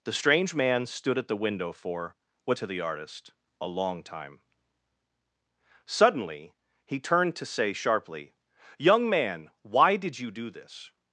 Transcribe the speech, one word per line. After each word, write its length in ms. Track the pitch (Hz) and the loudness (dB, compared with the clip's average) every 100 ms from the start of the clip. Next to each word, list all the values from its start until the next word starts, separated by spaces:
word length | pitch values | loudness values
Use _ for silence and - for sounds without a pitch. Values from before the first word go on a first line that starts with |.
The 100 | - | -6
strange 420 | - 143 156 185 | 0 4 4 4
man 300 | 156 131 123 | 2 2 2
stood 320 | 123 - 127 127 | 0 -4 -2 -2
at 100 | 117 | 0
the 80 | |
window 360 | 104 107 101 87 | 0 0 0 -4
for, 440 | - 92 85 85 _ _ _ | -6 -8 -6 -8 _ _ _
what 120 | - 123 | -2 -2
to 80 | 101 | -2
the 160 | 90 | -4
artist, 500 | 82 76 78 - - _ _ _ | -4 -6 -10 -16 -20 _ _ _
a 60 | 90 | -6
long 360 | 90 95 87 | -4 -4 -6
time. 360 | 87 82 71 69 _ _ _ _ _ _ _ _ _ _ _ _ _ _ - | -12 -12 -14 -18 _ _ _ _ _ _ _ _ _ _ _ _ _ _ -12
Suddenly, 680 | - 226 165 90 76 76 _ _ _ _ | 4 4 4 -6 -8 -16 _ _ _ _
he 140 | 135 | -8
turned 360 | - 170 180 - | 0 2 2 -2
to 100 | 131 | -8
say 260 | - 104 | -2 -2
sharply, 640 | 92 123 110 - 80 71 _ _ _ - - | 0 0 0 -2 -14 -14 _ _ _ -20 2
"Young 300 | 151 226 233 | 4 4 4
man, 420 | 185 113 82 78 _ | 0 0 -6 -12 _
why 340 | 110 117 170 196 | -2 4 4 4
did 240 | 180 131 | -4 -8
you 120 | 123 | -10
do 180 | 104 117 | -8 -10
this?" 420 | 82 65 - - _ _ | -12 -18 -20 -20 _ _